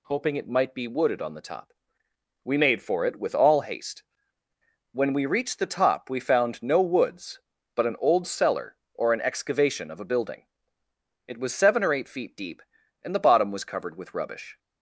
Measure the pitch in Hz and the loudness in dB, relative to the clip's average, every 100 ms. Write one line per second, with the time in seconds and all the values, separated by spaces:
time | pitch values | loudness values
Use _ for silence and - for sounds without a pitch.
0 | _ 143 151 143 - 123 131 135 120 127 | _ -2 -2 -4 -2 0 0 -4 -6 0
1 | 156 90 78 76 - 64 - _ _ _ | 0 0 -6 -10 -12 -14 -14 _ _ _
2 | _ _ _ _ 123 143 143 113 - 92 | _ _ _ _ -4 2 2 2 -2 0
3 | 101 - 98 - 135 151 113 92 - - | 0 -2 -4 4 6 4 0 -12 -12 -16
4 | _ _ _ _ _ _ _ _ _ 123 | _ _ _ _ _ _ _ _ _ -2
5 | 139 139 135 208 254 - 185 - 135 78 | 0 0 -2 -2 -4 -6 -6 2 2 2
6 | - 131 - 123 120 113 120 165 180 175 | -4 -6 2 2 2 -4 2 2 4 4
7 | 90 - - - _ _ _ - 117 - | 2 -2 -16 -18 _ _ _ -2 -2 0
8 | 139 175 180 - 170 80 57 _ _ - | 2 2 0 0 0 0 -6 _ _ -2
9 | 117 113 127 - - 131 143 - 78 82 | 0 2 -2 -4 -4 0 0 0 -10 -10
10 | 92 123 98 57 _ _ _ _ _ _ | -2 -2 -2 -10 _ _ _ _ _ _
11 | _ _ - 117 127 - 196 226 190 139 | _ _ -16 -8 -6 4 4 4 0 -2
12 | - 135 113 - 90 78 _ _ _ _ | -4 -10 -12 -10 -12 -12 _ _ _ _
13 | - 185 147 117 104 98 - 95 90 82 | -6 2 6 6 4 -2 -6 -8 -8 -12
14 | 87 87 78 - - - _ _ | -10 -8 -6 -10 -16 -20 _ _